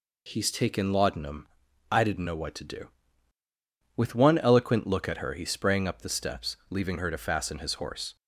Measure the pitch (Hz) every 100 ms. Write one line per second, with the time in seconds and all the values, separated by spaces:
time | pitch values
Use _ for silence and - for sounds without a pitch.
0 | _ _ - 113 - - 120 - 98 98
1 | 101 82 73 73 - _ _ _ _ 113
2 | 110 92 87 80 76 - 76 - - _
3 | _ _ _ _ _ _ _ _ _ -
4 | 120 117 143 160 123 123 - 113 - 92
5 | - - 65 82 82 - 98 98 95 -
6 | - - - 65 - - _ 95 92 87
7 | 87 80 - 78 - 73 82 - 76 -
8 | - -